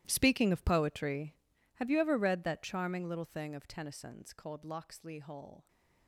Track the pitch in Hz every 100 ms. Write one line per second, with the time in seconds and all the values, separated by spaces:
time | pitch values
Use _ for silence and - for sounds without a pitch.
0 | - - 262 262 214 170 - 170 151 -
1 | 147 139 151 _ _ _ _ _ 247 302
2 | 311 269 196 185 170 151 - 190 180 180
3 | 175 170 165 160 151 147 - - 151 -
4 | - - - - 160 151 156 160 - -
5 | 165 151 143 143 139 - _ _ _ _